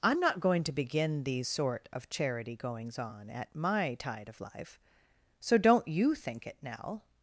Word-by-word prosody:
I'm 290 +6 +5
not 330 - +3
going 180 -2 +3
to 160 - -2
begin 150 +1 -1
these 125 -2 -2
sort 130 -2 -2
of 125 -1 -10
charity 120 -5 -3
goings 115 -1 -8
on 110 -4 -9
at 120 +6 -9
my 180 - 0
tide 110 -2 -8
of 110 - -17
life, - - -13 0.6
so 235 - +5
don't 230 -1 +7
you 215 - +3
think 115 - -9
it, - - -11
Nell." 130 - -9
135 Hz, 185 wpm, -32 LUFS, 120-185 Hz, 0.6 s, don't